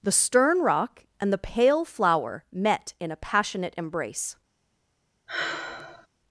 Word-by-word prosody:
The 200 Hz, -, 0 dB
stern 270 Hz, -, +6 dB
rock 235 Hz, -6 st, 0 dB, 0.2 s
and 200 Hz, 0 st, 0 dB
the 195 Hz, -, +2 dB
pale 265 Hz, -, +3 dB
flower 175 Hz, -, 0 dB
met 205 Hz, +3 st, 0 dB
in 165 Hz, -2 st, -6 dB
a 155 Hz, -, -10 dB
passionate 205 Hz, -4 st, -1 dB
embrace. 165 Hz, -2 st, -5 dB
205 Hz, 115 wpm, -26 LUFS, 180-245 Hz, 0.2 s, stern